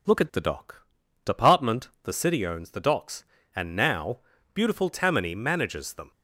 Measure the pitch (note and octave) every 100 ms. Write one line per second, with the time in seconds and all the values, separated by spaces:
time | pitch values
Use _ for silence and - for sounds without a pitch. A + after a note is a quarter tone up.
0 | - G#3+ D#3 - E2+ C#2+ - - _ _
1 | _ _ - - C3 F3 B2 A#2+ - _
2 | - - - E3 F2+ E2 E2 G2+ C#3 C3
3 | - - _ _ _ - F2+ F#2 D3+ F2+
4 | D#2+ B2 _ _ _ - A3+ - F#3 -
5 | F#3 C#3 F2 F#2 B2+ E3+ C3 D#2 C2+ -
6 | C#2+ _